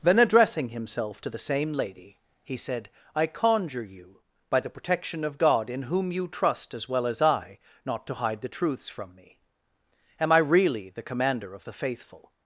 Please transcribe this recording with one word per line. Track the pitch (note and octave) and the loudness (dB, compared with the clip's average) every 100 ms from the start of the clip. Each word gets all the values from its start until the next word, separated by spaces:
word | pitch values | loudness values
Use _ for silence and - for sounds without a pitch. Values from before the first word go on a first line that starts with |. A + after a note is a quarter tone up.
Then | E3 G3+ | 6 6
addressing | A#3 A3+ A3 - A#2+ | 6 6 6 2 -4
himself | A#2 A2+ - G#2+ G#2+ | -6 -4 -4 -4 -6
to | C3 | -8
the | A2+ | -6
same | - C#3+ D#3 | -2 -2 -2
lady, | C#3+ G#2+ F#2 F#2 _ _ _ | -2 -4 -8 -20 _ _ _
he | - B2+ | -8 -4
said, | - B2 G#2+ _ _ | -2 -4 -8 _ _
"I | D3+ D#3+ | -2 -2
conjure | - A3+ A3 F3 B2+ | 2 2 2 0 -6
you, | G#2 F#2+ F2+ - _ _ _ | -8 -14 -20 -20 _ _ _
by | C3 | -2
the | B2+ | 0
protection | - - F3+ - E3 | -10 -2 -2 -2 -4
of | D#3 C#3+ | -6 2
God, | D#3+ B2 A2 | 4 4 0
in | B2+ | -6
whom | B2+ F3+ F#3+ | -2 -2 -2
you | F3+ F3+ | -4 -6
trust | - F3 B2 - | 0 0 0 -4
as | A#2+ A#2+ | -6 -2
well | B2+ | -2
as | A#2+ A2+ | -2 2
I, | D#3 B2 F2 G2 _ _ | 2 2 -4 -20 _ _
not | C3+ A2+ - | -8 -6 -6
to | |
hide | B2 A#2 G#2+ | -2 -2 -2
the | B2 | -6
truths | - E3+ C3 - | -2 -2 -2 -6
from | - F#2+ | -6 -12
me; | F2+ F#2 _ _ _ _ _ _ _ _ _ | -16 -20 _ _ _ _ _ _ _ _ _
am | D#3+ | 4
I | D#3+ | 4
really | D3 F3 F#3 A2+ F#2+ | 6 4 4 0 -8
the | - | -12
commander | - B2 C3 B2 G2+ | -8 -2 0 -2 -8
of | G2 | -12
the | - | -14
faithful?" | - C3+ A#2+ - E2 - _ | -6 -6 -6 -12 -20 -20 _